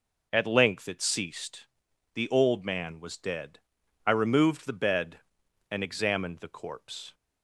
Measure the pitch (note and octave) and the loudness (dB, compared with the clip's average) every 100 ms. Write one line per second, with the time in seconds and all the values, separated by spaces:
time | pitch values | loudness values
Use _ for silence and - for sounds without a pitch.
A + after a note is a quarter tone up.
0 | _ _ _ A2 A2+ A#2+ A#2+ F#2 - F2+ | _ _ _ 0 4 6 6 4 -10 -6
1 | - - F2 - - - - _ _ _ | -4 -2 -6 -8 -14 -16 -20 _ _ _
2 | _ - A#2 C3 C3 A#2 F#2+ F#2 E2+ D#2+ | _ -8 0 4 4 2 -2 -4 -6 -10
3 | E2+ - F#2+ E2+ D2 - _ _ _ _ | -12 -8 -6 -6 -8 -18 _ _ _ _
4 | - A2 A2 C3+ D#3 D3+ - G#2 G#2 F2+ | 2 2 4 4 4 0 -10 -2 0 0
5 | E2+ - _ _ _ _ _ G2+ F#2+ - | -2 -12 _ _ _ _ _ -6 -6 -2
6 | G#2+ G2 F2+ E2 E2 - F2 C#2+ - - | 0 0 -4 -8 -14 -12 -12 -12 -14 -14
7 | - _ _ _ | -16 _ _ _